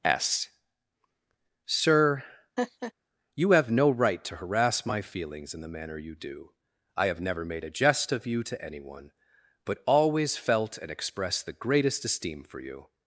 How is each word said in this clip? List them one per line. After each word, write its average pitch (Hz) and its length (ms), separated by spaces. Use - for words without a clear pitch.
S. - 460
Sir, 151 580
you 185 160
have 151 180
no 135 200
right 117 340
to - 120
harass 110 480
my 107 180
feelings 76 520
in 82 60
the 80 80
manner 80 300
you 80 180
do. 73 360
I 92 100
have 87 140
never 87 240
made 82 200
a 80 60
jest 139 400
of 127 160
you 117 160
to - 220
anyone, 71 480
but - 220
always 151 500
felt 110 420
and 82 120
expressed - 560
the 85 60
greatest 139 520
esteem 80 380
for - 180
you. 67 280